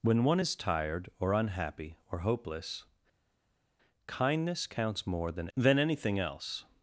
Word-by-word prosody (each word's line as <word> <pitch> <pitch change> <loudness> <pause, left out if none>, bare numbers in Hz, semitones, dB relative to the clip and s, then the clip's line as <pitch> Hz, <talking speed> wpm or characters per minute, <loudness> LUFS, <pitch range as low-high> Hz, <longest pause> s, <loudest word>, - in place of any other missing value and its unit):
When 115 +1 +5
one 160 +7 +5
is 180 -2 +2
tired 80 - -2
or 95 +2 +2
unhappy 85 -7 -2
or 95 - -5
hopeless, 105 -5 -3 1.2
kindness 160 +6 0
counts 110 -4 -3
more 85 -2 -2
than 85 0 -7
than 135 +2 +7
anything 145 -10 +2
else. 85 -7 -4
105 Hz, 130 wpm, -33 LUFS, 85-135 Hz, 1.2 s, than